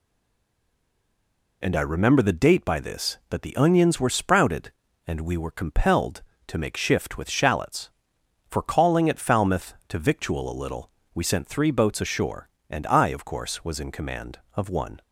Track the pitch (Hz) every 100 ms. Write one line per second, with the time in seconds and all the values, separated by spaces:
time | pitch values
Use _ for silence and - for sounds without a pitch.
0 | _ _ _ _ _ _ _ _ _ _
1 | _ _ _ _ _ _ 95 82 71 82
2 | 107 143 104 85 139 180 - 78 65 -
3 | - - _ 87 82 - 151 180 170 160
4 | 127 - - 190 131 76 - _ _ _
5 | - 78 80 87 80 - 78 - 190 170
6 | 62 - - _ - 87 69 - - 123
7 | - - 67 - 139 87 - - - _
8 | _ _ _ _ _ - - - 175 165
9 | 160 - - 117 101 92 - - _ 87
10 | 80 156 - 73 64 64 67 62 - _
11 | _ 85 85 90 - - 156 127 107 -
12 | - - 78 50 - _ _ 76 64 147
13 | 104 69 - 62 60 - 82 78 69 -
14 | 71 62 60 - _ - 98 85 55 53
15 | _